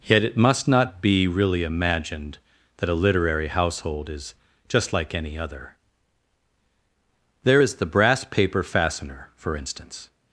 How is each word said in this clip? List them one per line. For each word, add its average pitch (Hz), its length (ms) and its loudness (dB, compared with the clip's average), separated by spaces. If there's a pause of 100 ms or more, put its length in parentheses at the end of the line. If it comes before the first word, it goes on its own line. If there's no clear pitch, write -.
Yet 110 200 4
it 113 140 -2
must 123 300 4
not 127 340 2
be 95 260 4
really 90 360 0
imagined 80 760 -4 (380)
that 90 120 -2
a 85 60 0
literary 85 520 0
household 78 600 -4
is 73 240 -14 (340)
just - 260 -2
like 85 200 -4
any 78 240 -8
other. 76 380 -12 (1700)
There 135 180 6
is 127 160 2
the 98 100 -4
brass 104 400 4
paper 95 380 0
fastener, 78 720 -4
for 80 220 -6
instance. - 520 -14 (240)